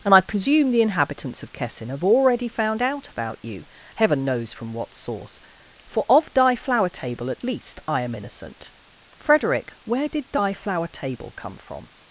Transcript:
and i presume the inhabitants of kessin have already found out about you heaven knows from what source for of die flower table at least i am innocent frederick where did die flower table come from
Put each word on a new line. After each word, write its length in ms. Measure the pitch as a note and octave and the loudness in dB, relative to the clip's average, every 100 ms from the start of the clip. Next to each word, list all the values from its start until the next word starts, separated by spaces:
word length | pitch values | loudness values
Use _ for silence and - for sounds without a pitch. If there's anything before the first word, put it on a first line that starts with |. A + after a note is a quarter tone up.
and 120 | D4+ | 8
i 60 | F#3+ | 6
presume 500 | F3+ G#3 A3+ D#4 C4+ | 6 0 4 4 4
the 100 | A#3+ | 4
inhabitants 600 | A3 F3+ D3 - C#3 - | 2 2 0 -2 -6 -6
of 100 | - | -10
kessin 360 | - B2 - A2+ | -6 -6 -6 -8
have 140 | C#3 | -2
already 440 | F3+ B3 C4 B3 A#3+ | 4 6 4 2 -2
found 340 | - G#3+ A3 | -2 -2 0
out 260 | B3+ C#4+ - | -2 -2 -8
about 260 | - A2+ - | -6 -6 -6
you 220 | A#2 F#2+ - - - | -10 -10 -12 -20 -20
heaven 300 | - A3 C#3 | 0 2 2
knows 260 | C3+ B2 A#2 | 2 -2 -4
from 220 | - A2+ | -8 -8
what 200 | A2+ - | -6 -6
source 460 | - - G#2+ - - - - - - | -6 -6 -6 -8 -10 -12 -20 -20 -20
for 200 | - A3+ - | -4 -4 4
of 240 | C4+ - | 4 4
die 220 | C4+ B3+ | 2 4
flower 340 | B3 - A#3+ F3+ | 2 0 2 0
table 400 | - B2+ A#2+ B2 | -2 -6 -4 -4
at 140 | B2 | -4
least 360 | B3 A#3 - - - | -4 -4 -6 -8 -2
i 140 | C#3+ | -2
am 140 | B2 | -2
innocent 560 | - G2+ - - - - - - - - - | -6 -8 -10 -12 -14 -18 -18 -20 -20 -20 -10
frederick 540 | - D4+ G3 B2 - - | 4 4 4 0 -2 -16
where 220 | - B3 D4 | -4 -2 -2
did 240 | D4+ - | -4 -2
die 220 | A3+ G3+ | -2 0
flower 340 | G3 G#3+ F3+ E3 | -2 -4 -4 -4
table 460 | - C#3 B2+ - | -6 -6 -6 -10
come 220 | - G2 F#2+ | -10 -12 -12
from 340 | - C#2+ A#2 - - | -12 -12 -14 -20 -20